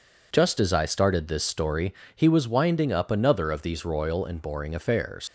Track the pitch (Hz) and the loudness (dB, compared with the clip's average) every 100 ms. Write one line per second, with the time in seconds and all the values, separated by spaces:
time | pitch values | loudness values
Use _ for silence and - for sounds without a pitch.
0 | _ _ _ - 175 - 95 87 78 - | _ _ _ 2 2 2 2 2 0 2
1 | 98 90 80 78 - - 78 78 95 - | 2 2 -2 -4 -4 -2 -2 -2 -4 -6
2 | - - 156 160 120 120 170 170 147 87 | -20 2 4 4 2 0 2 0 0 0
3 | - 104 127 95 78 78 85 82 85 76 | 0 2 2 2 0 -2 -4 -4 -2 -2
4 | 78 85 - 85 78 73 73 80 - 113 | -2 -2 -4 -6 -6 -6 -6 -4 0 -2
5 | 64 50 - | -2 -10 -12